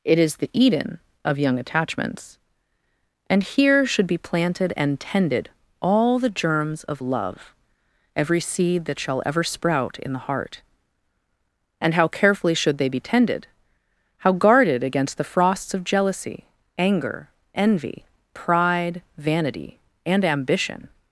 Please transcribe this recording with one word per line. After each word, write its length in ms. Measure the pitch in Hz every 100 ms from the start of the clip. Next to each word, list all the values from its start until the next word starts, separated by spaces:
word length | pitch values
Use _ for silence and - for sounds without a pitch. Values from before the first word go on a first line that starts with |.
It 140 | - 165
is 200 | 160 -
the 120 | 143
Eden 480 | - 254 156 - 170 _ _
of 140 | 147 143
young 220 | 139 127
attachments, 800 | 120 160 160 - - - - - _ _ _ _ _ _ _ _ _
and 140 | 190
here 420 | 190 - 277 277
should 220 | 262 - 185
be 100 | 175
planted 560 | - 175 175 175 185
and 240 | - 143 139
tended 500 | - 196 175 120 - _ _ _
all 380 | 180 208 240 247
the 120 | 247
germs 540 | 190 165 156 151 156
of 180 | - 147
love, 520 | 127 127 95 - - _ _ _ _ _ _ -
every 240 | 151 170
seed 460 | - - 175 175 156
that 120 | 143
shall 240 | - 131 -
ever 180 | 160
sprout 560 | 165 - 165 151 120 -
in 140 | -
the 120 | 131 -
heart; 360 | 135 - - _ _ _ _ _ _ _ _ _ _ _ _
and 140 | 160 165
how 120 | 165
carefully 460 | - 202 202 175
should 240 | 165 160 143
they 100 | 135
be 140 | 131
tended! 460 | - 240 214 - - _ _ _ _ _ _ _
how 120 | 190
guarded 520 | 185 208 254 226 123
against 340 | 131 139 135 -
the 60 |
frosts 520 | 151 - 180 196 -
of 100 | 190
jealousy, 640 | 180 196 196 185 - - _ _ _ -
anger, 540 | 185 190 123 - 147 _ _ -
envy, 500 | 208 190 120 - _ _ _
pride, 680 | - - 170 175 175 175 175 _ -
vanity, 640 | 151 160 147 85 67 _ _ _ 160
and 180 | 196
ambition! 680 | 185 143 131 185 - - - _ _